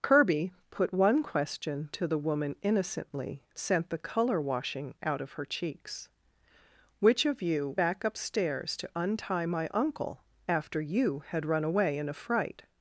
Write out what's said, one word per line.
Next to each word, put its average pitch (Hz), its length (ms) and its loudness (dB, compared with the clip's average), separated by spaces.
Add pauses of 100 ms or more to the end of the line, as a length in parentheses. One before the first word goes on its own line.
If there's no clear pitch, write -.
Kirby 185 500 6 (200)
put - 220 0
one 202 300 6
question 147 680 -2
to - 160 -2
the 156 100 2
woman 147 440 0
innocently 165 840 -2 (140)
sent 170 320 0
the 160 80 -2
color 226 420 0
washing 135 640 -4
out 143 200 -2
of 135 120 -10
her 147 120 -6
cheeks. - 640 -8 (920)
"Which 233 260 6
of 285 160 0
you 147 340 0
back 180 280 0
upstairs 175 760 -2
to - 180 -10
untie 180 500 -2
my 165 280 -2
uncle - 480 -2 (280)
after 156 320 0
you 156 480 0
had 160 160 -2
run 156 180 2
away 165 340 2
in 147 120 -4
a 147 40 -6
fright?" - 500 -4 (180)